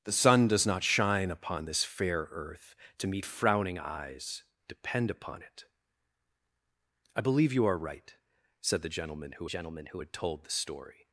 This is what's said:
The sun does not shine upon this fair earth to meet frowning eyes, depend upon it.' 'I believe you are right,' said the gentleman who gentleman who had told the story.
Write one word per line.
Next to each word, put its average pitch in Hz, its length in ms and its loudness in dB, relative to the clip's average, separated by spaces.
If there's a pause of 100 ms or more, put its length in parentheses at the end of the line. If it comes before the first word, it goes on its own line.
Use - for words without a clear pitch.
The - 80 -6
sun 123 360 8
does 104 180 4
not 95 180 2
shine 101 460 2
upon 85 360 -6
this 78 180 -2
fair 87 480 -2
earth 80 440 -12 (220)
to - 100 -4
meet 95 180 -4
frowning 104 520 2
eyes, 71 640 -10 (240)
depend - 440 -2
upon - 300 -10
it.' - 240 -20 (1500)
'I 117 60 0
believe 135 320 4
you 123 120 4
are 95 120 4
right,' 78 380 -10 (460)
said 92 200 0
the 82 80 -6
gentleman 76 440 -8
who 85 140 -10
gentleman 80 420 -8
who - 140 -10
had - 140 -12
told 80 300 -6
the - 60 -20
story. 69 500 -8 (120)